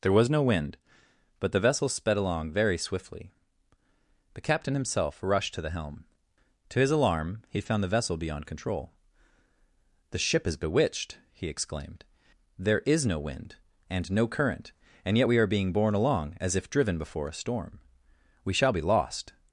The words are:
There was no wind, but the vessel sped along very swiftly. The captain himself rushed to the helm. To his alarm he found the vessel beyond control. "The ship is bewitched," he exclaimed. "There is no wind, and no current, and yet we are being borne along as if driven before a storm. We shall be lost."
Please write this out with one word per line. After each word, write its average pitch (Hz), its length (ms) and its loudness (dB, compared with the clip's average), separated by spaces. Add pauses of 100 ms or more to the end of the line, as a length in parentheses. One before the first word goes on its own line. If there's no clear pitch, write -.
There 98 100 2
was 113 180 6
no 151 120 2
wind, 90 360 0 (600)
but 95 120 -2
the 98 80 2
vessel 131 280 4
sped 107 300 2
along 85 340 0
very 98 260 4
swiftly. - 540 -8 (1000)
The - 80 -14
captain 151 320 0
himself 104 480 -2
rushed 95 340 0
to - 60 -6
the 78 140 -6
helm. 73 300 -8 (640)
To - 100 -2
his 135 120 2
alarm 101 580 2
he 104 120 -2
found 104 220 0
the 92 120 0
vessel 110 220 0
beyond 78 300 -6
control. 78 460 -8 (1160)
"The - 80 -8
ship - 300 0
is 80 100 -2
bewitched," - 600 -2 (140)
he - 140 -8
exclaimed. 76 560 -10 (540)
"There 101 220 2
is 151 260 2
no 87 140 0
wind, 71 380 -10 (340)
and 87 180 -4
no 107 180 2
current, - 440 -4 (340)
and 104 140 4
yet 120 100 4
we 120 100 4
are 113 100 4
being 95 260 0
borne 104 220 2
along 101 440 0
as 92 160 -2
if 92 140 -2
driven 110 280 0
before 76 300 -6
a 71 60 -8
storm. - 480 -8 (640)
We 95 80 -2
shall 131 180 2
be 90 100 0
lost." 85 520 0 (200)